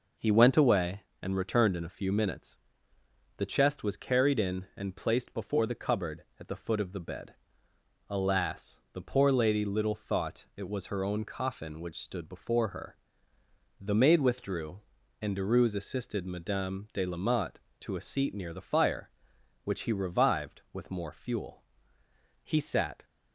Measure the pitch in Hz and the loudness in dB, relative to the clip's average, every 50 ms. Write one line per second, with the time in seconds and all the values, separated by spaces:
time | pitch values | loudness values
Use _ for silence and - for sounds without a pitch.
0 | _ _ _ _ - 110 104 110 117 127 - 156 147 123 107 95 87 87 95 107 | _ _ _ _ 2 4 8 8 8 8 8 6 6 6 6 4 2 0 -4 -8
1 | _ _ _ _ - 95 95 95 92 - - 120 117 104 90 87 85 87 - - | _ _ _ _ -4 -2 -2 -2 -2 2 2 4 4 4 2 0 -4 -6 -6 -4
2 | 98 95 98 104 110 98 71 69 - - - _ _ _ _ _ _ _ _ _ | -2 0 0 0 0 -2 -2 -8 -12 -20 -20 _ _ _ _ _ _ _ _ _
3 | _ _ _ _ _ _ _ - 98 - - - 139 143 - - - 104 - - | _ _ _ _ _ _ _ -6 -6 -2 2 2 2 2 2 0 -4 -4 -4 -4
4 | - - 127 127 131 143 139 120 98 92 92 92 90 - _ - 101 98 90 - | -2 0 2 4 4 4 2 2 0 0 -2 -4 -6 -10 _ -6 -6 -6 -6 -2
5 | - 117 113 127 - - _ 113 110 _ - 131 113 110 120 _ - - 120 104 | 0 0 2 2 0 -4 _ -8 -4 _ 0 0 0 0 -4 _ 0 0 0 0
6 | 90 80 78 80 - _ _ _ 85 - 98 - _ - 113 101 101 90 95 95 | 0 -6 -6 -10 -14 _ _ _ -8 -8 -8 -8 _ -2 0 0 0 -4 -4 -8
7 | 82 - 78 52 50 50 - _ _ _ _ _ _ _ _ _ _ _ _ _ | -6 -6 -8 -8 -10 -14 -18 _ _ _ _ _ _ _ _ _ _ _ _ _
8 | _ _ 101 98 95 95 95 95 90 82 80 - - - - _ _ _ _ 92 | _ _ -2 0 0 2 2 2 0 -2 -6 -10 -14 -20 -20 _ _ _ _ -12
9 | - - - 139 139 139 135 123 117 110 107 107 104 101 98 107 107 107 104 - | -12 0 2 4 4 4 4 4 4 4 2 2 0 0 0 0 0 0 -2 -4
10 | _ - 107 92 82 80 - - - _ _ - 101 90 104 98 - - 101 98 | _ -2 -2 -2 -2 -4 -8 -12 -20 _ _ -10 -8 -6 -6 -6 -4 -4 -4 -2
11 | 95 101 104 107 107 - - - 131 131 - - 87 78 76 78 85 85 80 - | -2 0 -2 -2 -4 -6 -6 -4 -4 -4 -4 -6 -10 -8 -8 -8 -8 -8 -8 -8
12 | - - - 90 80 82 92 - _ - 117 120 113 101 - 82 - - - _ | -10 -8 -8 -8 -8 -10 -14 -14 _ -2 0 0 0 -2 -4 -8 -12 -12 -16 _
13 | _ _ _ _ _ _ _ _ _ _ - _ _ _ _ _ 98 98 101 107 | _ _ _ _ _ _ _ _ _ _ -20 _ _ _ _ _ -2 0 2 4
14 | 123 151 170 160 139 127 120 - - - 92 85 78 90 92 104 _ _ _ _ | 6 6 6 6 4 2 2 0 -6 -4 -4 -4 -4 -6 -10 -14 _ _ _ _
15 | _ _ _ _ 110 104 98 98 95 101 117 123 120 113 101 101 - - - 127 | _ _ _ _ -4 -2 -2 -2 0 2 4 4 4 4 0 -4 -6 -4 -6 -6
16 | 120 - - 98 87 92 90 87 85 - 101 98 95 95 95 98 104 - _ 101 | -6 -4 -6 -4 -4 -4 -6 -6 -4 -2 -2 -2 -2 -4 -4 -6 -8 -8 _ -2
17 | 92 90 87 87 92 117 123 113 90 - _ - _ _ _ _ - - 98 87 | -2 -2 -2 -2 0 0 0 0 0 -2 _ -16 _ _ _ _ -8 -6 -6 -6
18 | - - - 139 135 - - 101 90 85 82 87 - - - 160 156 101 71 55 | -6 -4 -2 -2 -2 -2 -2 -6 -8 -6 -8 -10 -6 -2 0 2 2 2 0 -4
19 | - _ _ _ _ _ _ _ _ _ _ _ _ 104 98 - - 123 110 98 | -10 _ _ _ _ _ _ _ _ _ _ _ _ -4 -4 -2 0 -2 -2 0
20 | 98 90 90 120 131 131 95 78 73 73 _ - _ _ - 95 - - 95 92 | -2 -2 2 2 2 2 2 0 -4 -8 _ -20 _ _ -10 -10 -8 -6 -6 -6
21 | 85 78 - - - 123 120 104 71 - - _ _ _ _ _ _ _ _ _ | -6 -6 -8 -10 -6 -4 -4 -4 -4 -8 -14 _ _ _ _ _ _ _ _ _
22 | _ _ _ _ _ _ _ _ _ - - 156 - - - 110 85 76 - - | _ _ _ _ _ _ _ _ _ -2 -2 -2 -2 2 0 0 0 0 -6 -14
23 | - _ _ _ _ _ | -20 _ _ _ _ _